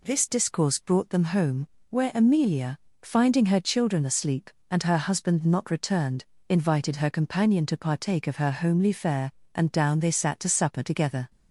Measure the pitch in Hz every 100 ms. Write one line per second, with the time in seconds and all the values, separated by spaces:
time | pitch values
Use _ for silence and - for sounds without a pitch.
0 | - 277 - 240 - - 147 - - 185
1 | - 180 165 202 151 131 147 - _ 247
2 | 262 233 226 311 254 143 127 143 - _
3 | - 233 247 254 202 196 - 247 240 175
4 | 135 - 151 135 - _ _ 180 170 165
5 | 147 190 - 170 165 175 - 165 - 190
6 | 139 131 - - _ 175 160 151 139 147
7 | 147 165 151 180 220 196 151 156 156 147
8 | - 175 147 135 147 131 170 170 202 190
9 | 180 139 135 - - - 160 165 147 156
10 | 170 - 156 - 175 - 156 - 123 156
11 | 147 131 127 _ _